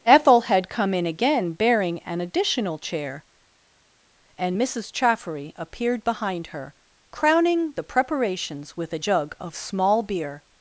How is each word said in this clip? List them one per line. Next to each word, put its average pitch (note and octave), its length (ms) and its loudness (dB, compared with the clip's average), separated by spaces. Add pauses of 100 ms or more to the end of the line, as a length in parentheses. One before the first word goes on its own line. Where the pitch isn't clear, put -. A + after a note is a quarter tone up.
Ethel B3+ 380 8
had F#3+ 260 2
come G3 280 0
in F3 100 0
again F#3 480 0
bearing G3 460 2
an E3+ 220 -6
additional F3+ 580 -2
chair, D3 440 -8 (1160)
and F3+ 200 -2
Missus A#3+ 360 -4
Chaffery E3 640 -2
appeared A#3 500 -4
behind G3 420 -4
her, C#3 280 -12 (360)
crowning E4 640 2
the - 100 -6
preparations A3 960 -2
with E3 160 -6
a D#3+ 60 -6
jug D#3 420 -2
of E3+ 160 -12
small G3+ 480 0
beer. D#3 400 -6 (180)